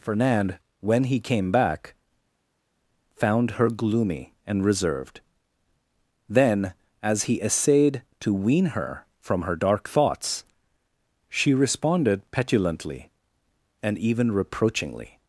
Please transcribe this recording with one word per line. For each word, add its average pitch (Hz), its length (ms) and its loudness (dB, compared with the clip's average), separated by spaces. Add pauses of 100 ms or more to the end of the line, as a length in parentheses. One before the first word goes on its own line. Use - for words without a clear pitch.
Fernand 107 560 0 (240)
when 113 240 2
he 127 140 0
came 101 320 -2
back, 98 420 0 (1200)
found 113 360 0
her 117 180 2
gloomy 107 640 -2 (120)
and 98 180 -2
reserved; 90 560 -2 (1080)
then, 104 420 2 (320)
as 107 200 0
he 117 180 -2
essayed 143 640 2 (180)
to 110 120 0
wean 123 340 2
her 73 380 -6 (140)
from 90 240 -2
her 87 140 -4
dark 98 340 0
thoughts, - 580 -2 (840)
she - 260 0
responded 135 800 0
petulantly 85 800 -2 (680)
and 104 160 -4
even 113 360 0
reproachingly. 90 840 -4 (100)